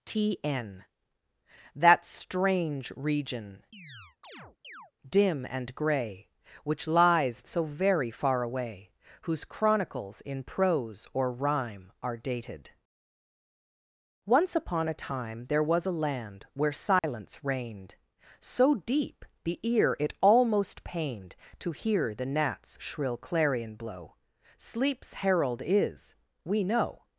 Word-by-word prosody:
T 210 -2 +2
N 115 -10 -5 0.9
that 175 +4 +8
strange 175 -8 0
region, 135 -9 -4 1.4
dim 185 -7 +4
and 130 0 -6
grey, 125 -11 -2 0.4
Which 155 +1 0
lies 160 -7 +4
so 170 - +1
very 155 -4 +1
far 130 +1 0
away, 115 -6 -6 0.3
Whose 160 -3 -2
chronicles 180 - -1
in 135 -1 -7
prose 130 - -1
or 130 -1 0
rhyme 120 -8 -3
Are 120 -2 -4
dated" 120 - -6 1.5
Once 300 - +4
upon 165 - -1
a - - -2
time," 120 -5 -6
There 150 +3 +2
was 170 +3 +1
a 190 - 0
land 130 - -4
where 150 +1 0
silence 155 - +2
reigned 120 -8 -5 0.5
So 270 +4 +5
deep, 255 - -2 0.2
the 170 +1 -3
ear 230 -1 +3
it 150 +1 -2
almost 210 -1 +5
pained 125 - -7 0.2
To 175 - -3
hear 170 - -1
the 125 +4 -6
gnat's 145 +1 -1
shrill 135 -5 -1
clarion 125 -9 -1
blow, 105 -8 -11 0.4
Sleep's 265 +2 +1
herald 170 -11 +1
is 200 +5 0 0.3
we 205 0 0
know. 225 +6 -1
145 Hz, 115 wpm, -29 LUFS, 120-180 Hz, 1.5 s, that